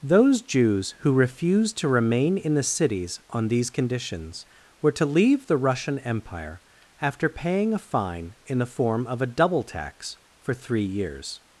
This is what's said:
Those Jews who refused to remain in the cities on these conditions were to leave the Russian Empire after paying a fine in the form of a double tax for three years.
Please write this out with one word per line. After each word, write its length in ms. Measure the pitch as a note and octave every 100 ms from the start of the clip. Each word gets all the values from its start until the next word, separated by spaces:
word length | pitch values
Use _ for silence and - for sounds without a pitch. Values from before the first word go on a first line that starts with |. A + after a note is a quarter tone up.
Those 380 | C#3 F#3 C4+ B3+
Jews 540 | - C3 A#2 G2 F#2+ -
who 120 | D3
refused 640 | C3 B2+ - E3+ G3 A3 -
to 100 | D3
remain 480 | B2 A2+ A#2+ D3
in 200 | F#3+ D#3
the 80 | D3
cities 560 | - - D3+ G2 F2 - -
on 200 | A#2 A2
these 200 | A#2+ A#2+
conditions 760 | - B2+ B2 - F2 D#2+ - - - _ _
were 100 | D3+
to 120 | D3
leave 400 | D3 D3+ A#3 C#4
the 120 | - D3+
Russian 420 | C3 B2+ - C#3
Empire 640 | B2 A2+ - F2 D#2 F2 _ _ _ _
after 300 | D3 - D#3
paying 420 | - E3+ F#3+ G#3+
a 60 | G#3+
fine 560 | - B2 F#2+ E2+ E2+ - -
in 100 | C3
the 80 |
form 400 | B2 - A#2 A2
of 160 | B2 B2
a 60 | C3
double 340 | A#2+ F3+ E3+
tax 560 | - E2+ D2 - - - _ _
for 140 | -
three 280 | B2+ - A#2
years. 580 | G2 G2 F2+ C#2 - - _ _